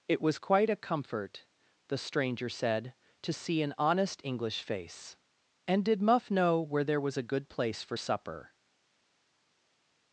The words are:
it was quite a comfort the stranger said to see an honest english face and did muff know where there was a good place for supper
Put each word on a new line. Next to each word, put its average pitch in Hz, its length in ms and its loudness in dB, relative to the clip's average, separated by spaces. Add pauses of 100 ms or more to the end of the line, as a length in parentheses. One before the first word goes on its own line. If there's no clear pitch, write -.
it 165 140 2
was 156 180 2
quite 202 300 4
a 214 60 0
comfort 127 680 -4 (440)
the 139 100 -2
stranger 127 520 -2
said 113 460 -2 (280)
to 170 100 -2
see 160 300 0
an 143 140 -2
honest 180 460 2
english 117 400 -4
face - 540 -8 (500)
and 185 180 2
did 214 160 2
muff 226 300 4
know 175 300 4
where 147 240 0
there 147 160 2
was 139 160 -2
a 123 120 -4
good 139 200 -2
place 117 340 -2
for 120 140 -6
supper 101 580 -4 (1600)